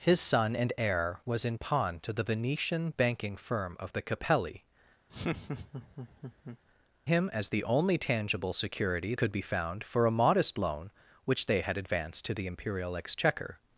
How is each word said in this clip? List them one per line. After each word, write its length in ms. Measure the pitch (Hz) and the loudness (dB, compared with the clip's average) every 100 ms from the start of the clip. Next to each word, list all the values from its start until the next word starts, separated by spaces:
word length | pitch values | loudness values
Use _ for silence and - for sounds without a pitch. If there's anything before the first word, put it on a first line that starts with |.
His 180 | - 175 | 6 4
son 360 | - 123 110 | 6 4 4
and 180 | 120 120 - | 2 0 2
heir 420 | 110 90 85 90 - | 2 2 0 -2 -2
was 180 | 117 | 2
in 140 | 123 117 | 2 0
pawn 420 | - 147 98 87 | 0 2 2 -2
to 100 | - | -4
the 100 | 107 | -2
Venetian 680 | 107 110 123 151 - 165 165 | 0 0 0 -2 -2 -2 -2
banking 440 | - 123 117 104 95 | 2 2 2 -6 -8
firm 400 | - 113 92 85 | -4 -2 -2 -6
of 140 | 92 | -6
the 100 | 107 | -6
Capelli, 600 | - 110 - 151 82 - _ _ _ _ _ - 175 - - 147 - 135 - - 120 - 135 _ - 120 _ _ _ _ | -4 -6 2 2 2 -8 _ _ _ _ _ -6 -4 -4 -6 -10 -8 -14 -14 -16 -16 -14 -16 _ -16 -16 _ _ _ _
him 260 | 127 170 190 | 0 2 2
as 160 | 110 98 | -2 0
the 160 | 107 | 0
only 320 | - 127 190 170 | 2 2 4 0
tangible 560 | - 117 104 95 92 | 2 0 0 -2 0
security 600 | - 104 - 101 87 92 117 | -2 -2 -2 0 0 -2 0
could 160 | 113 | 0
be 80 | 101 | 0
found 420 | - 98 82 98 | -2 -2 -2 -6
for 220 | - 120 | -2 2
a 120 | 117 113 | 4 6
modest 400 | 123 190 - - | 4 6 2 0
loan 320 | 90 76 92 _ - - | -2 -2 -8 _ -20 -10
which 220 | - 131 - | -2 -2 2
they 120 | 101 | 2
had 180 | 85 95 | 2 -4
advanced 460 | 95 90 80 - | -2 -2 0 -4
to 80 | - | -2
the 140 | 110 95 | -4 -4
imperial 480 | 87 110 95 90 | -6 -4 -4 -4
exchequer. 640 | 87 - - 160 - - - _ | -4 -4 2 2 0 -10 -12 _